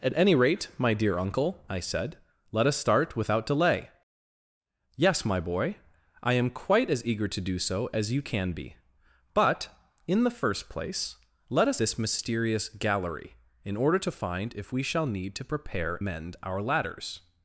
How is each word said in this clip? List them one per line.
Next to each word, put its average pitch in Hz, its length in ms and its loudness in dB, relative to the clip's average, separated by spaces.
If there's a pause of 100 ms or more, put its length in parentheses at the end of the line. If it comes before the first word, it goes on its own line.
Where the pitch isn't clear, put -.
"At 131 140 0
any 190 160 6
rate, 135 360 4 (100)
my 120 160 4
dear 104 240 2
uncle," 131 500 -2
I 95 100 -4
said, 92 380 -4 (340)
"let 113 140 4
us 139 100 4
start 123 400 2
without 110 300 0
delay." 143 460 2 (1040)
"Yes, 175 280 2
my 95 160 2
boy, 90 380 -2 (460)
I 123 100 2
am 123 160 2
quite 214 400 2
as 131 160 0
eager 107 220 0
to 98 200 -4
do 92 120 0
so 98 340 -2
as 107 180 -2
you 139 120 0
can 92 300 -2
be. 76 240 -10 (580)
But, 180 340 2 (380)
in 202 160 2
the 240 140 0
first - 320 -2
place, - 480 -6 (340)
let 170 160 4
us 277 140 -2
this - 220 0
mysterious 113 680 -2
gallery, 101 680 -4 (280)
in 101 140 -4
order 151 200 4
to - 220 -4
find 95 340 -4
if 101 200 -8
we 131 80 -2
shall 160 240 -2
need 98 300 -4
to - 140 -10
prepare 87 540 -4
mend 85 380 -6
our 95 200 -4
ladders." 113 600 -4 (240)